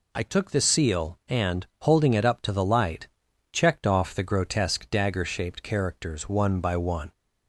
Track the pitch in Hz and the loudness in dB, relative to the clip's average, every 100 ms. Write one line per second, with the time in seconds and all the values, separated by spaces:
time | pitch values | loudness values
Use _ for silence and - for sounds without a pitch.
0 | _ 117 110 196 190 143 - - 135 90 | _ -8 -2 -2 0 -2 2 2 2 2
1 | 80 - - 127 95 87 - _ - 156 | -4 -8 -6 -2 0 -2 -6 _ 2 4
2 | 147 110 120 117 - 98 95 117 92 85 | 4 4 2 0 -4 -2 2 2 0 -6
3 | - _ _ _ _ - 165 - 107 95 | -14 _ _ _ _ 2 2 2 2 2
4 | 90 - 95 98 90 107 92 - - 107 | 0 -4 -2 -2 0 -2 -2 -4 -2 -2
5 | 101 92 87 - 90 - - 104 92 - | 0 -2 -6 -4 -6 -8 -4 -2 -2 -6
6 | 85 78 - 101 101 95 87 87 87 85 | -10 -8 -2 0 2 0 0 -2 -2 -4
7 | 78 _ _ _ | -6 _ _ _